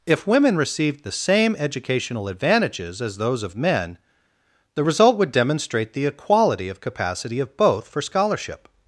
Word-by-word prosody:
If 160 +2 +2
women 260 0 +4
received 150 0 -1
the - - -10
same 215 +4 +2
educational 130 -6 -4
advantages 95 - 0
as 105 -4 -6
those 115 +2 -2
of 95 -4 -9
men, 85 0 -1 0.7
the 150 - -1
result 215 - +5
would 195 -2 +1
demonstrate 125 -4 0
the 140 +1 -2
equality 205 - +1
of 95 0 -11
capacity 115 +8 -5
of 140 - -5
both 210 - +3
for 145 - -6
scholarship. 195 +6 -3
145 Hz, 155 wpm, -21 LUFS, -, 0.7 s, result